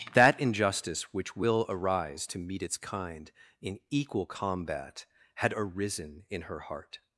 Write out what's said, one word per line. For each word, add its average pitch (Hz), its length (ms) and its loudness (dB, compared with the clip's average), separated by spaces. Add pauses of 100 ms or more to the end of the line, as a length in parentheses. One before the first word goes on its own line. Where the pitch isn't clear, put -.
(120)
That 127 260 10
injustice 101 720 0
which 95 220 -4
will 113 340 2
arise 90 580 0
to - 120 -8
meet 92 240 -6
its 87 140 -4
kind 85 540 -8 (300)
in 98 180 -6 (100)
equal 139 360 0
combat 80 800 -6 (300)
had 104 200 0
arisen 98 760 -4
in 92 140 -6
her 80 180 -8
heart. - 380 -12 (180)